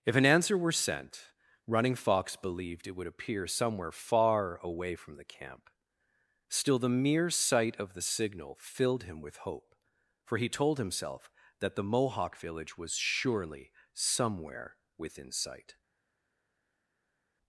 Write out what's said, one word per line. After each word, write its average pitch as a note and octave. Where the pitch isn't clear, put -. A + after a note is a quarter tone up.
If A2+
an C3
answer E3+
were E3+
sent, -
Running A2+
Fox G2
believed F2
it F#2+
would F2+
appear F#2+
somewhere F#2+
far G#2+
away F2
from D#2
the C#2+
camp. C2
Still, C3+
the B2
mere C#3+
sight A#2
of F#2+
the F2+
signal F2
filled B2+
him E2
with D2
hope, -
for A#2
he A#2
told D3
himself D#2+
that G2
the G2+
Mohawk A2
village E2
was E2+
surely E2+
somewhere D#2
within D2
sight. -